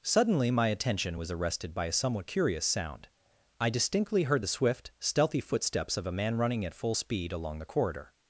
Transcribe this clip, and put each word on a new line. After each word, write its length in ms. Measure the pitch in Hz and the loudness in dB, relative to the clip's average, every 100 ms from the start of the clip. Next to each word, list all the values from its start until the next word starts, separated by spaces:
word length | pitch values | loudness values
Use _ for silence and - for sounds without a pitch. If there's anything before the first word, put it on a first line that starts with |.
Suddenly 460 | - 214 240 170 120 | 4 4 4 4 4
my 200 | 123 113 | 4 2
attention 500 | 104 127 101 92 85 | 2 0 0 -2 -4
was 120 | 85 | -4
arrested 440 | 85 85 - 85 | -2 -2 -2 -6
by 140 | 87 85 | -4 -2
a 40 | |
somewhat 340 | - 131 110 - | 0 0 -2 -2
curious 400 | 190 151 80 - | 0 0 0 -2
sound. 440 | 107 82 62 - _ _ _ _ _ | -2 -4 -8 -18 _ _ _ _ _
I 100 | 117 | 0
distinctly 540 | 113 - 196 208 208 | 2 0 0 2 0
heard 200 | 135 139 | 2 0
the 60 | 101 | 0
swift, 440 | - 123 127 - _ | 2 2 2 -8 _
stealthy 400 | - - 156 143 | -2 2 2 0
footsteps 580 | - 117 - 92 78 - | -2 -2 0 -2 -2 -4
of 80 | 90 | -2
a 60 | |
man 260 | 90 107 113 | -2 -2 0
running 260 | 117 120 | 0 0
at 120 | 90 - | -4 -4
full 180 | 117 | -2
speed 400 | 113 - 104 85 | -2 -2 -2 -2
along 280 | 87 80 78 | -4 -4 -6
the 120 | 76 | -4
corridor. 400 | 151 104 71 - _ | 0 0 -2 -12 _